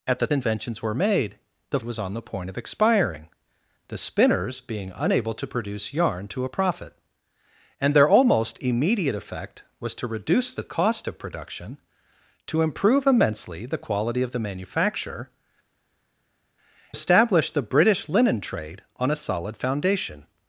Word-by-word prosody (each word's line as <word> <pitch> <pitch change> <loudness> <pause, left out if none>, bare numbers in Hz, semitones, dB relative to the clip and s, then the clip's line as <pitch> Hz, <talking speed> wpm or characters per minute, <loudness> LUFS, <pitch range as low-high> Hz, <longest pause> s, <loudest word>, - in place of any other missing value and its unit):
At 125 0 +1
the - - +1
inventions 115 -4 -1
were 110 -1 -2
made 185 - +1 0.3
the 140 - 0
was 115 -1 -6
on 95 -2 -4
the 115 +1 -6
point 95 -3 -7
of 95 - -11
expiring, 120 - +1 0.6
the - - -7
spinners 130 0 +2
being 105 -7 -7
unable 140 - 0
to - - -6
produce 105 -1 -4
yarn 120 - 0
to 125 +5 -4
a - - -1
profit; 185 +5 -2 0.9
and 140 +1 +3
their 145 -1 +8
almost 115 - +4
immediate 140 - +1
effect 105 - -10 0.2
was - - -2
to 125 - -4
reduce 165 - 0
the - - -6
cost 215 +7 0
of - - -12
production, - - -10 0.7
to 160 0 0
improve 205 - +2
immensely 110 - +2
the 125 - -5
quality 115 +4 -1
of 125 - -4
the 125 - -3
manufacture, 105 - -3 1.6
establish 200 -9 +5
the 145 - -1
British 175 - +3
linen 180 - +3
trade 85 +2 -7
on 130 +2 0
a 150 - +1
solid 105 - -2
foundation. 135 - -1
125 Hz, 150 wpm, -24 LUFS, 105-170 Hz, 1.6 s, their